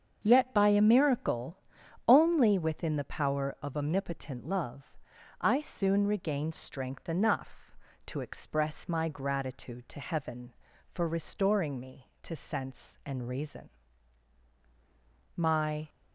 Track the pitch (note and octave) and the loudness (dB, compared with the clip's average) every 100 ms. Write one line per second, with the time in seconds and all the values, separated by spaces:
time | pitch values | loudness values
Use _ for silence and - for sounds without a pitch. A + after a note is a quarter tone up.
0 | _ _ G3+ B3 - G#3 G#3 G#3 G#3+ A#3+ | _ _ 4 4 4 2 4 6 6 6
1 | C#4+ B3 - A#2+ C3 - _ - - - | 4 2 0 -4 -6 -12 _ -20 -20 -4
2 | - C4+ E4 E4 A3+ G3 D#3 D#3+ D#3+ D3+ | 6 8 8 4 4 4 0 -2 -2 -2
3 | C#3 - C#3 C#3 C#3 - C#3+ C#3 D3 F3+ | -4 -2 0 0 -4 -4 -6 -4 -2 -2
4 | F#3+ E3+ - B2+ C#3+ F#3+ B2 C3 - - | -2 -8 -6 -8 -4 -4 -4 -10 -18 -20
5 | - - - - F#3+ C4+ - - F#3+ G3 | -20 -20 -20 -4 0 0 -4 -2 0 2
6 | G3+ G#3 - C#3+ D#3 - - - B2+ C#3 | 2 -2 -2 -2 -2 -6 -10 -6 -6 -6
7 | - E3+ G#3+ E3 - - - - - _ | -4 0 2 0 -4 -18 -18 -20 -20 _
8 | - D3+ B2 - - D#3+ D3+ - - E3 | -8 -6 -6 -8 -2 0 0 -2 -4 -2
9 | D#3+ C#3 C#3 C#3 C3 - - B2 - D3+ | -2 -2 -2 -2 -4 -8 -12 -12 -12 -12
10 | - D#3 - A#2+ B2 - - _ _ - | -4 -4 -4 -10 -12 -18 -20 _ _ -4
11 | E3+ E3 - - G3 G#3 D#3 C3+ C3 C3+ | -2 -2 -6 0 2 2 0 -4 -8 -16
12 | - _ - E3 - C#3+ C3 - - - | -20 _ -8 -8 -4 -4 -6 -10 -16 -14
13 | - C3+ A#2+ B2+ D3+ - - _ _ _ | -6 -6 -4 -4 -6 -10 -18 _ _ _
14 | _ _ _ _ _ _ _ _ _ _ | _ _ _ _ _ _ _ _ _ _
15 | _ _ _ - E3 D#3 D3+ D3+ D#3 _ | _ _ _ -2 0 2 0 -4 -8 _
16 | _ | _